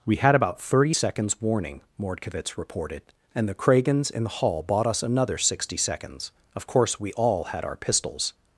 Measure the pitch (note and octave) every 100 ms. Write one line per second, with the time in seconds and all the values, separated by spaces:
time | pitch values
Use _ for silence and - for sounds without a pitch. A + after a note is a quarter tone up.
0 | - G#2 C3+ C#3 G2 - - C3+ D3 D#3+
1 | G#2 - G#2 - A2 A2 D#2 C#2 _ -
2 | G2+ F#2 - E2+ - - - G2 D#2 D2
3 | _ _ _ B2 G#2+ F#2+ - C3 B2+ C#3+
4 | C#3+ A2+ A2 - A#2+ D#2+ E2 G2+ A2+ A2
5 | A#2 B2 B2 E2 - F2+ - E2+ - D#2+
6 | C2+ C2 - _ _ - - C3 A2+ -
7 | G2+ - A#2 F#2 - F2 - - - -
8 | - - - _ _